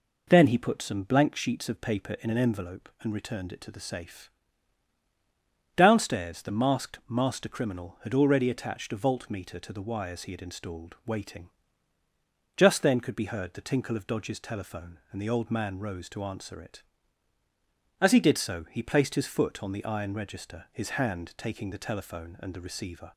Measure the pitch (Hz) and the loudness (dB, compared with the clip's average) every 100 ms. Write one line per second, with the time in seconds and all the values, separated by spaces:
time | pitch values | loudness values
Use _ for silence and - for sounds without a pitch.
0 | _ _ _ 175 139 120 - - - 101 | _ _ _ 10 10 6 0 -6 -4 -6
1 | 98 131 147 - - - - 113 - 104 | 4 6 6 2 -4 -4 -4 -6 -2 -2
2 | - 101 117 113 123 101 87 95 - _ | -4 -6 -2 2 2 0 -6 -12 -16 _
3 | 110 104 - 107 90 95 - 101 - 92 | -6 -6 -6 -8 -8 -10 -14 -14 -10 -10
4 | 85 - - _ _ _ _ _ _ _ | -10 -18 -20 _ _ _ _ _ _ _
5 | _ _ _ _ _ _ _ - 190 226 | _ _ _ _ _ _ _ 8 8 8
6 | - 104 85 82 - 104 131 131 - - | 4 -2 -4 -8 -4 0 2 2 -2 -14
7 | _ 113 131 - - - 113 90 87 - | _ 0 0 -2 -10 -6 -6 -6 -10 -12
8 | 107 131 143 139 123 120 120 - - 110 | -2 4 6 4 2 -2 -6 -8 -8 0
9 | 135 131 - 101 90 90 - 101 98 113 | 0 0 -4 -8 -8 -12 -10 -10 -6 -6
10 | 90 87 - 90 90 - - 82 85 - | -6 -8 -10 -10 -10 -10 -10 -10 -12 -14
11 | 117 110 98 - 87 _ _ _ _ _ | -6 -6 -6 -14 -18 _ _ _ _ _
12 | _ _ _ _ _ - 185 - 151 123 | _ _ _ _ _ 6 6 8 2 2
13 | 127 107 104 110 90 - - 135 113 113 | 0 -4 -4 -4 -6 -10 -2 -2 -2 -6
14 | - 110 - 107 - 107 90 85 87 87 | -4 -6 -4 -10 -8 -10 -8 -12 -14 -20
15 | _ 98 104 120 107 113 104 95 104 92 | _ -8 -2 -2 -2 -2 -2 -6 -8 -8
16 | 87 104 98 95 - 85 82 - _ _ | -10 -8 -6 -8 -12 -14 -16 -20 _ _
17 | _ _ _ _ _ _ _ _ _ _ | _ _ _ _ _ _ _ _ _ _
18 | 185 247 170 127 - 87 80 131 - 147 | 6 8 8 4 -2 -6 -6 -8 2 2
19 | 139 - - - 104 - 101 98 110 107 | 2 -2 -2 0 0 -2 -6 -6 -4 -4
20 | 101 104 101 - - 85 - - 104 - | -4 -6 -8 -10 -14 -16 -14 -8 -6 -2
21 | 123 87 85 - 117 104 101 98 - 104 | -2 -2 -8 -8 -8 -6 -8 -6 -6 -6
22 | - 85 82 85 95 90 90 - 95 82 | -6 -12 -12 -12 -10 -10 -10 -8 -10 -10
23 | 85 | -16